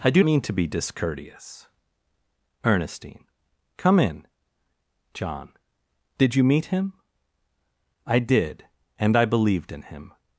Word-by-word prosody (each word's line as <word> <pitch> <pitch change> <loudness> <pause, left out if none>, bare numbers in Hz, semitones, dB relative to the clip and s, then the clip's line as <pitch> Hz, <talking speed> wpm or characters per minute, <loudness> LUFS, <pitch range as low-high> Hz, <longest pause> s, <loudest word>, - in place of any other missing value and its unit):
I 130 - +5
do 185 +8 +6
mean 155 -2 +3
to 105 - -5
be 90 -3 0
discourteous. 80 - -7 1.0
Ernestine. - - -2 0.5
Come 185 +1 +5
in. 80 - -1 0.9
John. - - -8 0.7
Did 130 -2 +3
you 135 - +5
meet 145 +5 +3
him. 190 +1 -3 1.1
I 115 - +2
did 120 -10 0 0.3
and 110 +1 +2
I 120 0 +6
believed 110 -6 0
in - - -12
him. - - -17
120 Hz, 120 wpm, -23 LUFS, 105-155 Hz, 1.1 s, do